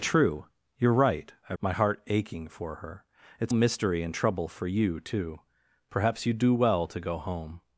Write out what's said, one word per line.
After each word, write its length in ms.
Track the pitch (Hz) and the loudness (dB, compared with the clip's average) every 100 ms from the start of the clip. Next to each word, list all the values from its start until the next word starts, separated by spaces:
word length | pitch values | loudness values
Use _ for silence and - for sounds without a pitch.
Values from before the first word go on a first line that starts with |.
"True, 460 | - 165 113 76 - _ _ _ | 2 4 2 0 -12 _ _ _
you're 160 | 123 | 4
right," 360 | 120 135 - - - - | 6 4 2 -8 -20 -12
I 60 | 92 | -4
my 140 | 95 | -4
heart 280 | 87 107 104 - | 2 0 0 0
aching 420 | 104 104 82 82 | -2 0 -10 -12
for 280 | - 82 76 | -10 -10 -8
her. 280 | 80 - _ _ - - | -12 -14 _ _ -20 -8
"It's 160 | 113 | 0
mystery 520 | 117 117 - 104 85 | 4 2 2 0 0
and 100 | 82 | -2
trouble 340 | - 113 90 80 | 0 0 0 -6
for 200 | - 90 | -6 -4
you, 320 | 98 104 80 | 0 0 -2
too. 400 | - 110 85 78 _ _ _ _ _ | -6 -6 -6 -10 _ _ _ _ _
Perhaps 380 | 101 110 113 120 | 0 0 0 -4
you'd 100 | 113 | 2
do 160 | 123 | 2
well 320 | 120 120 92 85 | 4 4 2 -2
to 140 | - | -6
go 180 | 85 82 | -6 -6
home." 440 | 82 87 80 85 _ | -4 -6 -8 -14 _